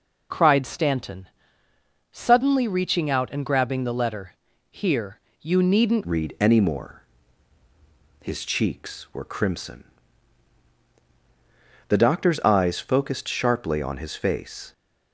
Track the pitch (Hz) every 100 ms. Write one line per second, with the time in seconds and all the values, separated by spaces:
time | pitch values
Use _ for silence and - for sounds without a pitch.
0 | _ _ _ - 165 143 135 - 151 131
1 | - 92 92 _ _ _ _ _ _ _
2 | _ - - 233 269 269 240 185 180 -
3 | 151 135 127 143 139 139 123 131 123 120
4 | 120 107 95 _ _ _ _ - 196 131
5 | 101 - _ _ 160 185 180 202 233 226
6 | 85 82 78 - 107 117 92 71 53 -
7 | _ _ _ _ _ _ _ _ _ _
8 | _ _ - 80 - - 104 67 - -
9 | - 69 67 - 101 87 - 60 - _
10 | _ _ _ _ _ _ _ _ _ _
11 | _ _ _ _ _ _ _ - _ 101
12 | 117 165 - 143 - 101 90 87 - 135
13 | 139 135 - - 123 120 82 76 67 69
14 | 78 - 98 76 - - - _ _ _
15 | _